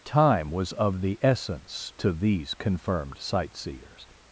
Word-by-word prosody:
Time 140 Hz, -, +5 dB
was 90 Hz, +2 st, -3 dB
of 95 Hz, -3 st, 0 dB
the 95 Hz, +2 st, -1 dB
essence 130 Hz, -4 st, 0 dB
to -, -, +2 dB
these 90 Hz, -4 st, 0 dB
confirmed 85 Hz, -, -3 dB
sightseers. -, -, -6 dB
95 Hz, 125 wpm, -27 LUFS, 85-105 Hz, -, Time